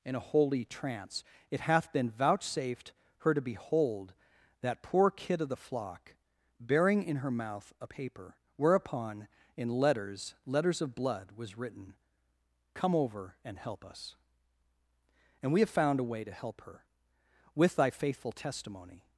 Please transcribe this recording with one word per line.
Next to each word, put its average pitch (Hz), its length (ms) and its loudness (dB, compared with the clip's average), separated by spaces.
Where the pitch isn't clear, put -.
In 131 120 -4
a 123 40 -2
holy 139 460 2
trance 113 580 -8
it 131 120 -4
hath 165 320 4
been 127 160 2
vouchsafed 131 840 -2
her 160 140 4
to 143 80 2
behold 117 720 0
that 120 220 -4
poor 190 280 4
kid 175 300 -4
of 147 80 -2
the 127 80 -4
flock 101 580 -8
bearing 175 440 4
in 160 140 -2
her 135 140 -4
mouth 110 480 -6
a 120 80 -12
paper, 113 520 -12
whereupon 120 720 2
in 120 120 -4
letters 117 680 0
letters 156 360 0
of 135 140 -4
blood 104 380 -4
was 107 240 -12
written, 101 380 -10
'Come 185 200 2
over, 107 480 -2
and 104 160 -10
help 104 260 -10
us.' - 300 -16
And 131 100 2
we 196 80 6
have 208 80 6
found 143 300 2
a 127 60 0
way 113 200 -6
to 104 60 -12
help - 300 -10
her, - 240 -20
with 170 200 4
thy 135 160 4
faithful 131 420 -4
testimony." 95 720 -12